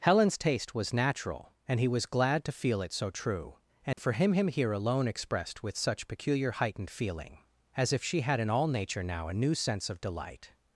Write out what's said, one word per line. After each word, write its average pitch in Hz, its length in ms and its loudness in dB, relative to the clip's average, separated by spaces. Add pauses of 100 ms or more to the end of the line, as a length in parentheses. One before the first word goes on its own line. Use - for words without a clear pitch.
Helen's 202 380 6
taste 143 340 0
was 110 220 -2
natural, 120 560 0 (160)
and 123 120 2
he 123 80 4
was 120 200 0
glad 131 380 2
to - 140 -6
feel 113 220 2
it 90 100 -6
so 101 200 -4
true, - 460 -4 (280)
and - 160 -4
for 127 120 0
him 185 200 4
him 196 140 4
here 131 240 2
alone 117 360 2
expressed - 540 -4
with 104 160 -6
such - 300 -2
peculiar 135 460 -2
heightened 107 360 -4
feeling, 90 480 -6 (400)
as 131 160 2
if 127 100 0
she 170 180 0
had 127 180 0
in 110 100 2
all 127 160 4
nature 104 380 -2
now 85 240 -2
a 82 60 -4
new 127 200 2
sense 110 380 -2
of 98 100 -8
delight. 85 520 -8 (220)